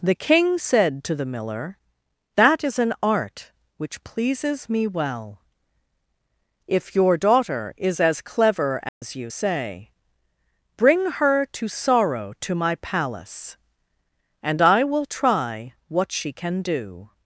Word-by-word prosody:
The 190 +1 +2
King 345 - +4
said 185 - +1
to 165 - -3
the 140 -3 -5
miller, 120 - -8 0.6
"That 320 0 +6
is 265 -4 -2
an 235 -1 +2
art 210 - -2 0.3
which 155 - -9
pleases 270 +4 -3
me 225 -1 -1
well; 125 - -6 1.2
if 185 +1 -2
your 185 -2 +4
daughter 230 +6 +1
is 185 -2 -2
as 160 -4 +3
clever 175 - +1
as 120 +2 -11
you 125 -3 -9
say, 115 - -5 0.9
bring 320 - +4
her 275 -1 +2
to 230 -4 -7
sorrow 185 - 0
to 185 - -4
my 170 -1 0
palace, 155 - -6 0.9
and 155 +2 -2
I 190 +8 +7
will 290 +1 -1
try 125 - -1
what 180 +3 -2
she 150 - -4
can 175 +6 -5
do." 105 - -6
185 Hz, 130 wpm, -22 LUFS, -, 1.2 s, I